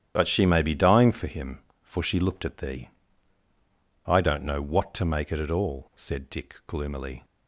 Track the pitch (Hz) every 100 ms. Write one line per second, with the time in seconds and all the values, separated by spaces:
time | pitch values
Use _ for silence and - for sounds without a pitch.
0 | _ - 85 - 92 85 78 73 92 110
1 | 123 - - 80 65 65 _ _ _ 90
2 | 85 90 92 - - - 69 65 60 _
3 | _ _ _ _ _ _ _ _ _ _
4 | - 90 85 73 73 71 71 85 - -
5 | 85 76 76 78 76 85 95 67 - -
6 | - 71 65 76 - - - 76 73 69
7 | 67 64 _ _